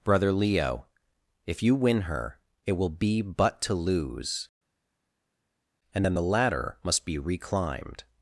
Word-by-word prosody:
Brother 100 -1 +4
Leo, 95 -10 +1 0.6
if - - -5
you 120 +4 +6
win 120 -4 +3
her, 80 -5 -6 0.3
it 100 - +1
will 95 0 0
be 105 +7 0
but 95 -6 +1
to - - +1
lose, 85 -5 -2 1.4
and 100 -1 +2
then 95 -1 +2
the 90 - +1
ladder 110 +8 +1
must - - +2
be 80 -4 -4
reclimbed. 85 +4 -4
95 Hz, 140 wpm, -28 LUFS, 85-105 Hz, 1.4 s, you